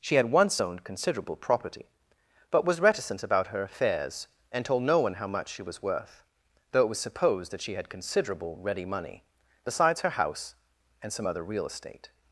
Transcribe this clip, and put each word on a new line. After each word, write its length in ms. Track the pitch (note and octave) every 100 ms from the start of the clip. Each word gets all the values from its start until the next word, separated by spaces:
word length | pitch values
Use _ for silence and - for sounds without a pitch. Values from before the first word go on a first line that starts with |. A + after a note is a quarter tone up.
She 120 | -
had 160 | C#3+ A#2
once 280 | D3+ G3+ -
owned 240 | F#2+ F2+ -
considerable 500 | F#2 - A#2+ F#2 D#2
property, 540 | - A#2 - - - _ _ _ _ _ _
but 140 | E3+
was 160 | F3 E3+
reticent 420 | G3+ G#3+ - G2
about 260 | G2 G2 F#2
her 140 | G2+
affairs, 640 | G2 - A#2+ E2 C2+ - - _ _
and 140 | B2
told 180 | A#2+ B2+
no 200 | C3 E3
one 140 | A2+ F#2
how 120 | G2+
much 220 | G2 E2+
she 120 | -
was 200 | F2+ -
worth, 420 | G2 F2 - - _ _ _ _ _
though 120 | C3
it 60 | A2
was 100 | G#2+
supposed 520 | A#2 - F3 G2 F2
that 100 | F#2
she 120 | -
had 160 | F#2+ F2
considerable 680 | F#2 - G3+ F3 F2 E2+ D#2+
ready 300 | G2 F#2+ F2+
money, 380 | F#2+ D#2 G1+ _ _ _ _ -
besides 340 | - E3 E3
her 120 | F3+
house 440 | - D2+ D2+ - _ _ _ _ _
and 100 | G#2+
some 160 | - G2
other 160 | E2+
real 240 | E2+ G#2+ D2+
estate. 440 | - - - - _ _